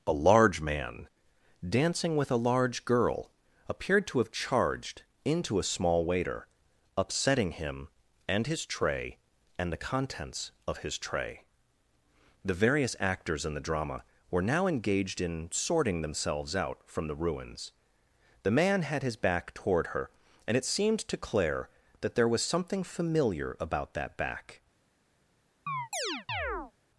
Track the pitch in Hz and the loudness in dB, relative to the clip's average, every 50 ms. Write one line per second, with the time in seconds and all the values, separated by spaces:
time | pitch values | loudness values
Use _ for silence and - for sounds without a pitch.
0 | _ - 80 71 76 90 107 113 113 107 82 78 78 73 73 73 64 60 58 - | _ 0 0 6 8 8 10 10 10 8 6 2 -4 -4 -4 -4 -4 -8 -10 -14
1 | - - _ _ _ _ _ _ _ _ _ _ - 90 - - 151 170 170 - | -16 -18 _ _ _ _ _ _ _ _ _ _ -6 -2 0 2 2 2 0 0
2 | - 170 160 147 139 - 131 117 117 120 123 127 127 123 120 - _ - 120 120 | -2 0 0 0 0 2 0 2 2 2 2 2 2 0 -2 -6 _ 2 4 4
3 | 107 78 62 - - - _ _ _ _ _ _ _ - - _ - - 185 208 | 4 2 0 -2 -8 -12 _ _ _ _ _ _ _ -8 -8 _ 0 2 2 2
4 | 196 - - 131 110 - - - - - 135 120 92 73 65 64 - - - - | 2 2 0 0 0 0 -2 -8 -4 2 2 4 4 4 0 -2 -8 -12 -14 -14
5 | - _ _ _ _ - 156 175 170 - 113 90 - - - - 92 87 85 85 | -20 _ _ _ _ -2 -2 -2 -2 0 0 0 0 0 -2 0 2 2 4 4
6 | 82 82 90 92 80 69 58 57 - _ _ _ _ _ _ _ _ _ _ - | 2 2 0 0 -2 -2 -6 -8 -12 _ _ _ _ _ _ _ _ _ _ -2
7 | 95 - - - - 135 139 131 104 85 73 - 80 73 67 67 71 - _ _ | -2 -2 -2 0 2 2 2 2 0 -2 -4 -6 -6 -6 -6 -8 -12 -14 _ _
8 | _ _ _ _ _ - 92 107 113 147 160 156 - - - - - 80 71 64 | _ _ _ _ _ -2 -2 0 0 -2 -4 -6 -4 -8 -4 -2 0 0 0 -2
9 | 62 62 - _ _ _ _ _ _ _ _ - 90 87 80 - - - - 131 | -6 -8 -12 _ _ _ _ _ _ _ _ -4 -4 -4 -4 -6 -4 -4 -2 -2
10 | 135 131 - - 82 - - - - - _ _ _ - 76 - - 78 - - | -2 -4 -6 -8 -10 -8 -8 -10 -12 -12 _ _ _ -6 -6 -6 -6 -8 -8 -8
11 | - - - 71 64 57 - - _ _ _ _ _ _ _ _ _ _ _ _ | -6 -4 -4 -4 -4 -6 -10 -14 _ _ _ _ _ _ _ _ _ _ _ _
12 | _ _ _ _ _ _ _ _ - 95 92 85 107 117 143 151 135 113 - - | _ _ _ _ _ _ _ _ -4 -4 2 4 4 4 6 4 2 0 -2 0
13 | 98 95 92 - - - 80 71 85 80 73 73 73 82 80 76 76 71 65 62 | 0 0 0 -2 -2 -4 -2 -2 -2 -4 -4 -4 -2 -2 -2 0 0 -4 -6 -8
14 | - _ _ _ _ _ - 90 90 107 139 175 190 190 165 120 101 107 98 98 | -12 _ _ _ _ _ 0 0 2 2 2 2 2 2 0 0 2 2 2 2
15 | 101 95 - - 92 85 85 80 82 85 - - - - 175 165 147 110 87 82 | 2 0 -2 -4 -2 -2 -2 -4 -6 -6 -4 -4 -2 2 2 2 2 2 0 0
16 | 78 76 78 - - 90 76 73 73 73 87 98 82 65 - - _ - - 92 | -2 -4 -4 -4 -2 -2 -2 -2 -4 -4 -2 -2 -2 -2 -4 -8 _ -8 -6 -4
17 | 85 78 73 71 82 85 76 65 64 60 - - - - _ _ _ _ _ _ | -4 -4 -4 -2 0 -2 -2 -2 -8 -12 -14 -14 -16 -16 _ _ _ _ _ _
18 | _ _ _ _ _ _ _ _ - - 110 143 175 196 196 190 160 139 156 139 | _ _ _ _ _ _ _ _ 0 2 4 4 4 4 2 2 0 -2 -2 -2
19 | - 131 110 _ - 92 87 87 - - _ - - 107 92 82 78 - - 69 | -2 -4 -4 _ 0 2 2 0 -2 -6 _ -6 0 2 2 2 2 0 -4 -4
20 | 67 - _ _ _ _ - _ _ - 110 131 - - - - 202 214 220 208 | -6 -6 _ _ _ _ -20 _ _ 0 0 0 0 -2 -2 2 2 2 2 0
21 | - - - - - - - 104 87 78 69 65 - - _ _ _ _ _ _ | -2 -6 -6 -8 -6 0 2 2 2 2 0 -2 -4 -8 _ _ _ _ _ _
22 | - 104 - - 117 117 117 110 - - - 175 180 - 208 190 180 - - - | -6 -2 2 2 2 4 2 0 0 0 -2 -2 -2 -2 -4 -4 -4 -6 -6 -4
23 | 170 165 160 160 143 110 90 73 67 64 67 - - 80 80 73 69 - _ 73 | -2 0 2 2 2 2 0 0 -4 -6 -6 -6 -4 -2 -2 -4 -4 -4 _ -6
24 | 67 - - - 76 65 58 - - - - - _ _ _ _ _ _ _ _ | -6 -6 -4 -6 -4 -4 -4 -8 -12 -16 -20 -20 _ _ _ _ _ _ _ _
25 | _ _ _ _ _ _ _ _ _ _ _ _ _ 1077 1077 1017 932 906 - 659 | _ _ _ _ _ _ _ _ _ _ _ _ _ -6 -6 -6 -6 -6 -8 -6
26 | 539 403 320 - - - 855 740 587 508 427 370 277 240 _ _ _ _ _ | -6 -6 -6 -8 -8 -8 -8 -6 -6 -6 -6 -6 -8 -12 _ _ _ _ _